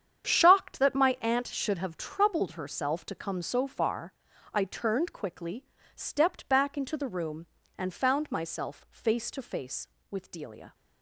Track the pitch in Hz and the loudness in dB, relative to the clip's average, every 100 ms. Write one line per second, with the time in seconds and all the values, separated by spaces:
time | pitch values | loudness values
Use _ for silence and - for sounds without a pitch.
0 | _ _ - - 339 381 - - 277 269 | _ _ -4 6 8 8 4 0 2 4
1 | 269 254 - 240 247 - - 185 175 - | 2 2 0 0 -2 -6 -2 -2 -4 -6
2 | - - 415 349 175 165 147 - 147 165 | -12 2 2 4 -2 -4 -8 -4 -2 -2
3 | - 180 - 185 170 247 269 - 147 92 | -4 -6 -4 -4 0 0 -2 0 0 0
4 | 165 _ _ - - 208 190 - 226 226 | -8 _ _ -20 -4 -2 -2 0 0 2
5 | 349 - 190 - 156 247 _ _ - - | -2 -4 -6 -4 -8 -8 _ _ -20 -12
6 | - - 320 - - 269 277 - 262 269 | -8 2 2 2 2 2 4 -2 -4 -4
7 | 269 180 160 156 170 _ _ - 190 - | -2 -2 -2 -4 -10 _ _ -6 -6 0
8 | 254 285 302 165 165 - 135 - - - | 2 2 0 -4 -4 -4 -6 -8 -20 -2
9 | 226 233 - - - 165 127 - - _ | 0 0 -2 -10 -6 -6 -4 -10 -12 _
10 | _ 196 - 165 135 104 - _ _ _ | _ -8 -8 -10 -10 -12 -16 _ _ _